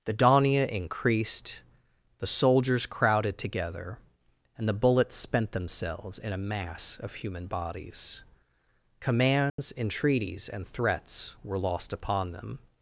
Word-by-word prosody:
The 110 - -4
donia 135 +3 +4
increased; 110 +3 -2 0.6
the - - -6
soldiers 130 -1 +6
crowded 105 -2 0
together, - - -6 0.6
and 110 - -5
the 105 -2 -2
bullets 125 +1 +3
spent 115 -4 +4
themselves 90 +2 -1
in 110 -3 -7
a 95 - -7
mass 95 -4 -1
of - - -11
human 90 -1 -10
bodies. 85 -2 -4 0.8
Commands, 135 +3 +1
entreaties, 120 -1 -1
and - - -10
threats - - -1
were 95 -1 -6
lost 90 -2 -2
upon 95 -3 -4
them. 85 - -13
110 Hz, 120 wpm, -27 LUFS, 95-125 Hz, 0.8 s, soldiers